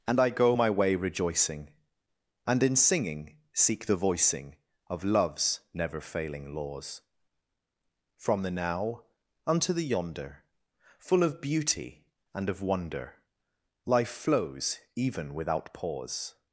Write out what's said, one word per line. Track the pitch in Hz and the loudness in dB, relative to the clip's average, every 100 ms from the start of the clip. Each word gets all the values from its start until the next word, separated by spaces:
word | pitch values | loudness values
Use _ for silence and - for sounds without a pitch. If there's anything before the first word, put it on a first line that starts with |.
| - | 2
And | 123 | 4
I | 127 | 4
go | 113 120 | 6 6
my | 123 113 | 6 4
way | 98 98 | 4 4
rejoicing, | 92 92 85 87 82 - 76 71 _ _ _ _ _ _ _ - | 4 0 0 0 2 0 -2 -12 _ _ _ _ _ _ _ 0
And | 127 | 4
in | 131 131 | 4 4
singing | - 180 95 76 76 - _ | 2 2 -2 -6 -10 -18 _
seek | - - 110 - | 0 0 0 0
the | 92 | 2
voicing | 95 87 - 69 69 73 _ _ _ | 2 2 0 0 -10 -18 _ _ _
Of | 87 | -4
love's | 98 107 87 73 - - _ | 2 2 2 0 -4 -4 _
never | 82 82 78 | -6 -4 -4
failing | - 87 80 71 69 | -6 -6 -4 -6 -8
laws. | 76 73 69 - - _ _ _ _ _ _ _ _ _ _ _ _ | -8 -6 -8 -12 -16 _ _ _ _ _ _ _ _ _ _ _ _
From | - 101 | 0 0
the | 95 | 0
now, | 90 87 87 107 117 _ _ _ _ - | -2 -2 -2 -4 -6 _ _ _ _ 0
unto | 165 175 | 0 0
the | 170 | -2
Yonder, | 151 104 85 76 69 71 _ _ _ _ _ _ | 0 -2 -2 -8 -10 -12 _ _ _ _ _ _
Full | - 185 | 0 2
of | 170 - | 2 0
beauty | 139 156 147 - 64 - _ _ _ | -2 0 0 -2 -6 -14 _ _ _
and | 98 98 | -4 -4
of | 90 | -2
wonder, | 95 92 85 76 64 - _ _ _ _ _ _ | -2 -2 -2 -8 -10 -16 _ _ _ _ _ _
Life | - 123 117 | 0 0 0
flows | - - 143 80 69 - - _ - | -4 0 0 0 -6 -8 -8 _ -2
even | 127 87 73 | -2 -2 -6
without | 73 80 80 - | -4 -2 -2 -4
pause. | - 87 69 64 - - _ _ | -8 -6 -6 -8 -10 -10 _ _